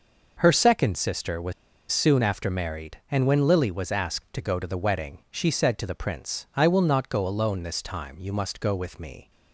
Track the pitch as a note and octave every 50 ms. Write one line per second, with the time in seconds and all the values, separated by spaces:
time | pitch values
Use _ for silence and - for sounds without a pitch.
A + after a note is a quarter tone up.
0 | _ _ _ _ _ _ _ - - F3 - - - A#3+ A3+ - - G#2+ F2+ -
1 | - G#2+ F2+ - - - E2+ E2+ E2+ F2+ F2+ _ _ _ _ _ _ - - -
2 | - D#3+ C#3 C3 A#2+ G#2 G2+ - - G2+ F2+ F#2 F2 D#2+ D#2 D#2 D#2+ D#2 - -
3 | _ _ C#3+ C3+ C3 C3+ C#3+ C#3+ C#3+ C#3+ F3+ E3+ C#3 G2+ E2+ F#2+ F#2 - G#2 G2+
4 | F#2 D#2+ - - _ _ - C3 - G#2+ F#2 F2+ F2+ E2+ F#2+ F2+ F2+ G#2 G2 E2+
5 | D#2 C#2+ C#2+ - _ _ - - - E3+ - - - C3 A2 - - F2+ F2+ _
6 | - G#2 F2 B1+ A1 - - - - _ _ C3+ D3 E3+ F3 F#3+ F#3 D#3+ C#3 C3+
7 | C3 _ - A2 F#2+ F2+ G2 G#2 A2 A2 G2 F#2 E2+ E2+ - - - - - E2+
8 | D2 C#2 C2+ F2 F#2 G2 G2+ G#2 G2 - - - - G#2+ G2+ F#2 F2+ F2 - -
9 | - C2+ - - - _ _ _ _ _